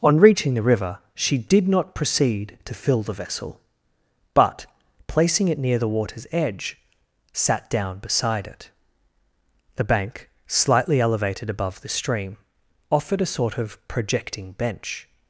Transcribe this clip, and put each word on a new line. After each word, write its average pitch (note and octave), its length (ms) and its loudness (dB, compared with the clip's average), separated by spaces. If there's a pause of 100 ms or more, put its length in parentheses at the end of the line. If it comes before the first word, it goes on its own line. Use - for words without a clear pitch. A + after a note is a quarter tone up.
On D3+ 160 6
reaching F#3+ 360 8
the A2 80 0
river, G#2+ 360 2 (140)
she - 240 -2
did F#3 300 2
not F#3+ 260 0
proceed A2 720 -2
to - 80 -10
fill A#2+ 300 0
the G#2 100 -6
vessel; - 480 -10 (720)
but, - 320 4 (400)
placing E3+ 420 0
it D3+ 120 -2
near B2+ 200 0
the A2+ 120 0
water's A2 420 -4
edge, C3 480 -4 (540)
sat - 380 -4
down G2 300 -4
beside A2 460 -4
it. - 240 -18 (1040)
The - 80 -4
bank, G#2 440 -2 (180)
slightly C3 540 2
elevated G#2+ 480 0
above G2 320 -6
the - 80 -16
stream, G#2 480 -4 (560)
offered F#3 300 0
a F3+ 40 0
sort A#2+ 300 -2
of A2+ 220 -8 (100)
projecting G2+ 640 -6
bench. - 560 -8 (220)